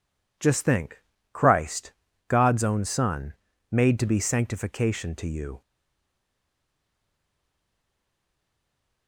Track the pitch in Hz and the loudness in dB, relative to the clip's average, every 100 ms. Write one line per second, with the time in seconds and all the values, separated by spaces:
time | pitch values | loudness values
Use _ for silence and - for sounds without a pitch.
0 | _ _ _ _ 151 139 - 110 73 - | _ _ _ _ 0 2 2 0 -2 -16
1 | _ _ _ - 143 92 78 - - _ | _ _ _ 2 4 4 2 -10 -14 _
2 | _ _ _ 120 123 117 110 107 98 - | _ _ _ 2 4 2 0 -2 -2 -2
3 | 120 73 71 - _ _ _ 113 127 120 | -2 -2 -8 -14 _ _ _ 2 2 2
4 | 113 107 - 120 120 107 104 - 117 104 | 0 0 0 -2 -2 -6 -8 -2 -2 -2
5 | 85 80 85 78 71 64 _ _ _ _ | -8 -8 -6 -6 -8 -12 _ _ _ _
6 | _ _ _ _ _ _ _ _ _ _ | _ _ _ _ _ _ _ _ _ _
7 | _ _ _ _ _ _ _ _ _ _ | _ _ _ _ _ _ _ _ _ _
8 | _ _ _ _ _ _ _ _ _ _ | _ _ _ _ _ _ _ _ _ _